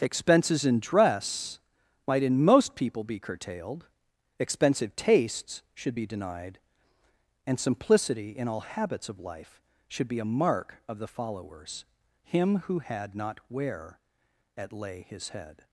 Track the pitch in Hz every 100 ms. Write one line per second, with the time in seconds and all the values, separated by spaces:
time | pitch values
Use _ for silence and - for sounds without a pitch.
0 | 131 - - 170 - 156 143 117 - 185
1 | 208 101 - - - - _ _ _ _
2 | - 135 135 131 156 269 - - 120 113
3 | 107 104 - 90 - 87 87 156 - _
4 | _ _ _ _ 127 - 147 139 107 -
5 | - 214 113 - - - _ - 139 123
6 | 107 107 95 87 90 95 _ _ _ _
7 | _ _ _ _ - 131 139 123 - 214
8 | - 113 104 117 120 110 - - 208 107
9 | - 95 90 80 78 _ _ _ _ -
10 | 120 117 110 120 170 101 - - - 107
11 | 110 - 113 98 87 78 76 - - _
12 | _ _ _ 170 185 202 - 180 - 110
13 | 101 101 107 110 _ 123 139 87 82 -
14 | _ _ _ _ _ - 98 107 101 90
15 | - 101 - 107 78 76 _